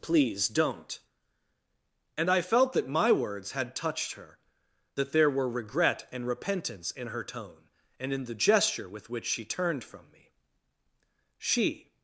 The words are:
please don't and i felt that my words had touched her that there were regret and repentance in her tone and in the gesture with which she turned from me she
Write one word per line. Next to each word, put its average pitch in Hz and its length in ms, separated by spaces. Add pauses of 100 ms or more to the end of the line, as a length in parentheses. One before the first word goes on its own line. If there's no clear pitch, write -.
please 127 460
don't 117 520 (1160)
and 170 140
i 185 100
felt 254 320
that 156 140
my 160 240
words 107 400
had 127 240
touched - 380
her 82 260 (560)
that 135 160
there 156 180
were 131 200
regret 120 600
and 123 160
repentance 123 680
in 123 160
her 110 180
tone 87 420 (320)
and 135 140
in 135 100
the 117 120
gesture 175 520
with 104 220
which 117 160
she - 180
turned 165 400
from 90 260
me - 220 (1040)
she - 540 (120)